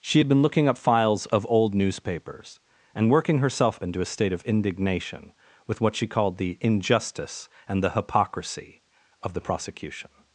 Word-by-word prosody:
She 155 - +3
had 150 -2 +5
been 140 0 +5
looking 150 -1 +3
up 125 -2 +2
files 110 -6 +3
of 110 -3 0
old 110 -3 +3
newspapers, 100 -1 -4 0.4
and 110 +1 +2
working 160 +2 +4
herself 130 -5 +1
into 90 0 -4
a - - -1
state 100 -4 -1
of 90 -1 -4
indignation 95 -5 -2 0.3
with - - -5
what 110 -1 +2
she 115 - -2
called 100 -5 -1
the 90 -2 -4
injustice 105 -5 -1 0.2
and 95 0 -2
the 95 - +1
hypocrisy - - -3 0.4
of - - -7
the - - -6
prosecution. - - -8
110 Hz, 170 wpm, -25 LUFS, 95-125 Hz, 0.4 s, had